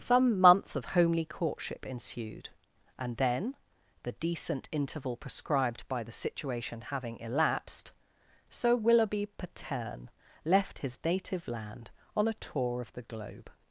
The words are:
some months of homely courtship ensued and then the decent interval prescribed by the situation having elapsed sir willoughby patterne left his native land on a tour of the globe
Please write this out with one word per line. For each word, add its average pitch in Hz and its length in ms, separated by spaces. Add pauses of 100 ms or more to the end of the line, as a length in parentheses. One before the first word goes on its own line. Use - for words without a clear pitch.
some 247 360
months 185 360
of 135 100
homely 170 400
courtship - 600
ensued 113 640 (480)
and 120 200
then 135 360 (480)
the 120 120
decent 160 580
interval 135 440
prescribed 131 720
by 123 140
the 110 100
situation 120 760
having 120 300
elapsed 127 720 (580)
sir 240 260
willoughby 220 520 (100)
patterne 120 720 (340)
left 190 360
his - 260
native 175 420
land 113 440 (260)
on 214 100
a 226 60
tour 123 480
of 120 120
the 120 100
globe 110 480 (180)